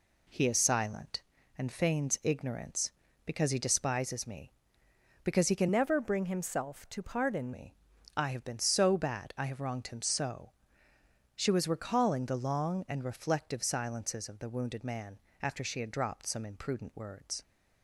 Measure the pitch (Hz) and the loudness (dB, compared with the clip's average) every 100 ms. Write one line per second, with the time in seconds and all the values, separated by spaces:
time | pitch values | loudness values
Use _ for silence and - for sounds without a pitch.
0 | _ _ _ - 127 113 - 120 107 107 | _ _ _ 0 2 4 4 4 0 -6
1 | 110 - _ _ _ - 131 - 170 156 | -10 -12 _ _ _ -6 -6 2 2 2
2 | 139 - - 143 135 120 - - - _ | 0 0 2 0 -2 -6 -6 -4 -4 _
3 | _ _ - 160 151 131 120 - 139 127 | _ _ -8 0 2 2 2 2 2 0
4 | 127 123 117 87 - _ _ _ _ _ | -2 -4 -6 -10 -14 _ _ _ _ _
5 | _ _ - 185 170 190 180 208 269 311 | _ _ 2 4 4 4 4 4 4 2
6 | 214 196 185 185 175 147 135 - - - | 2 0 0 -2 -2 -2 -2 -10 -10 -10
7 | - 233 269 185 123 - - _ _ _ | -6 -2 0 0 -4 -8 -14 _ _ _
8 | - - 143 127 123 113 - - 185 190 | -6 -2 -2 -2 -6 -2 0 6 6 6
9 | 151 113 - - 135 131 135 127 - 117 | 0 -4 -8 -4 -4 -2 -4 -4 -6 -6
10 | - - 135 - 85 _ _ _ _ _ | -2 0 -2 -4 -14 _ _ _ _ _
11 | _ _ _ - - 185 156 160 - 240 | _ _ _ 0 4 4 4 0 2 4
12 | 240 135 127 131 131 143 156 185 - 135 | 6 4 2 0 2 2 2 -2 -2 -2
13 | 127 117 - 156 _ 127 - 131 120 117 | -4 -4 0 0 _ -2 0 0 -2 -2
14 | 110 113 107 104 117 123 123 117 123 117 | -4 -6 -8 -8 -4 -2 -2 -2 -4 -6
15 | 101 98 _ _ 143 - 127 131 113 139 | -8 -14 _ _ -6 -4 -6 -4 -4 0
16 | 120 - - 113 107 101 - 123 98 - | -2 -2 -6 -4 -6 -6 -4 -4 -4 -8
17 | 107 98 - - - _ _ _ | -10 -10 -8 -8 -8 _ _ _